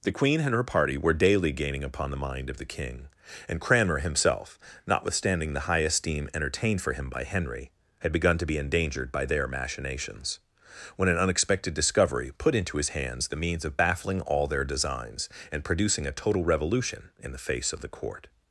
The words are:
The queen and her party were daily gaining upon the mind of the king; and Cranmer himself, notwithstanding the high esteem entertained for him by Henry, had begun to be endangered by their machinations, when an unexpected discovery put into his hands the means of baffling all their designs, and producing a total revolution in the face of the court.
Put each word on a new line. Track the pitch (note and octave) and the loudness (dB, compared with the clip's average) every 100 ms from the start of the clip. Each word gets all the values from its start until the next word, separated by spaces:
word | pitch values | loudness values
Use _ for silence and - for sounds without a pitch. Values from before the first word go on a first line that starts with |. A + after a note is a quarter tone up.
The | - | -2
queen | - C#3 D#3 | 2 2 4
and | C#3+ | 2
her | A#2 | 0
party | A#2+ F2+ D2 C#2 | 2 2 2 2
were | D#2+ | 2
daily | D#2+ F#2 G2+ E2+ | 6 6 6 2
gaining | C#2+ C#2+ C#2 | 0 -4 -2
upon | C#2 - C#2 | -6 -4 -4
the | C#2 | -4
mind | C#2 C2 C2+ | -4 -4 -8
of | C2 | -8
the | |
king; | - - B1 B1 C#2 _ - - - | -10 -8 -8 -10 -16 _ -18 -14 -6
and | E2+ | -6
Cranmer | - B2 G2 D2+ | 4 6 6 2
himself, | E2 C#2+ - A#1 - - - - - | 0 2 2 2 -6 -18 -20 -14 0
notwithstanding | - - - G#2 F2+ D#2 | 0 2 0 2 2 0
the | C#2+ D#2 | -2 0
high | E2 | 2
esteem | D#2 - - D2 C#2+ | 2 0 0 -4 -4
entertained | D#2+ C#2+ - A2+ G2 | -4 -4 0 0 0
for | - | -2
him | C2 C2 | -4 -6
by | B1+ | -6
Henry, | - G2 D2 A#1 B1+ _ _ _ | -2 -2 -2 -6 -12 _ _ _
had | E2 | -2
begun | D#2+ F2 E2 | 4 4 4
to | D#2 | 0
be | D2+ | -2
endangered | C#2 E2+ D#2 C2+ B1+ | 0 0 0 -4 -4
by | C2+ C2+ | -4 0
their | D2 B1+ | 0 0
machinations, | C2 B1 - C2+ C2 - G1+ - - _ _ - - - | -4 -6 -6 -6 -6 -8 -8 -8 -8 _ _ -20 -18 -16
when | - F#2+ | 2 2
an | E2+ | 4
unexpected | F#2 F2+ - G2 - | 2 2 2 2 0
discovery | D2+ - - F#2 B1 B1+ - | 0 2 6 4 4 -4 0
put | - | 2
into | A#2 F2 D2 | 2 0 -2
his | C#2+ | -2
hands | D2+ C2 B1 - | -4 -6 -4 -6
the | |
means | D2+ E2+ E2+ | -2 -2 -2
of | D#2 | -4
baffling | C2+ E2+ F2+ G2+ F#2+ | 0 2 2 -2 -2
all | - C#2+ C#2+ | 0 0 2
their | C#2+ | 0
designs, | C#2 C2+ D2 B1+ A#1 A1 - - - | -2 -2 -2 -4 -8 -10 -10 -12 -10
and | D2 | -8
producing | - F2 G#2 - C#2+ | -4 0 0 0 -4
a | |
total | - G#2+ G2 | -2 0 2
revolution | E2+ D#2+ D2+ B2 - - - _ | 2 2 2 0 -2 -10 -16 _
in | C2+ | -12
the | C2 | -8
face | - B1 - | -4 -4 -4
of | - | -6
the | - | -12
court. | - A1 G1+ - _ _ | -8 -8 -8 -18 _ _